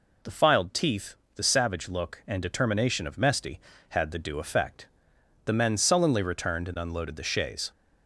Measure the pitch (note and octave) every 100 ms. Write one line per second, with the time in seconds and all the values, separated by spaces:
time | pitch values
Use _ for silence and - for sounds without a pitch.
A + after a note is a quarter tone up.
0 | _ _ - - D#3 B2 F#2 - E3 G2+
1 | - - _ - G2+ C3+ A#2+ F2+ - F2+
2 | E2+ - - G2 F2+ - A#2+ G#2 A#2+ -
3 | D2 E2 C3+ B2+ - F2 - - _ -
4 | D#2 E2 D#2+ D2 - - C#2 - - _
5 | _ _ _ _ - A2 A#2 G#2 - F3+
6 | E3+ A2+ F2+ F2 F#2 E2 F2 E2+ E2+ E2+
7 | D#2+ D2+ - - C#2+ - - _ _ _